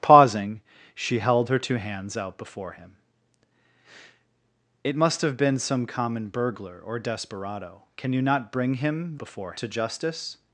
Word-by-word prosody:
Pausing, 110 -8 +9 0.3
she 120 - -1
held 120 +2 +3
her 130 0 +4
two 125 0 -1
hands 100 -2 -7
out 95 -2 -6
before - - -11
him. - - -21 1.9
"It 140 +1 -1
must 165 +1 +3
have 155 -6 +1
been 140 -1 +3
some 125 0 0
common 115 -3 -3
burglar 100 -6 -4
or 115 +2 -7
desperado; 100 -4 -7
can 130 -1 -3
you 130 - +1
not 135 -5 +1
bring 130 +1 0
him, 150 +4 -3
before, 100 -6 -11
to 120 - -5
justice?" 115 +10 -4
120 Hz, 150 wpm, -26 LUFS, 105-135 Hz, 1.9 s, Pausing